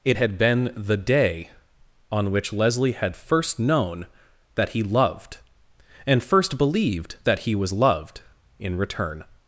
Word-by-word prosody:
It 130 -2 +2
had 115 -7 -1
been 120 +1 +3
the 105 0 -1
day 95 -6 +1 0.6
on 105 -2 -1
which 100 +2 -1
Leslie 120 +4 +2
had 95 -7 -4
first 165 - 0
known 115 - 0 0.5
that - - +1
he 115 - -2
loved, 120 +6 0 0.7
and 130 -4 +4
first 190 -2 +3
believed 140 - 0
that - - +2
he 115 -2 -2
was 95 -1 -2
loved 95 - +1 0.4
in 90 -2 -5
return. 80 -5 -5
110 Hz, 145 wpm, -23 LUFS, 95-130 Hz, 0.7 s, and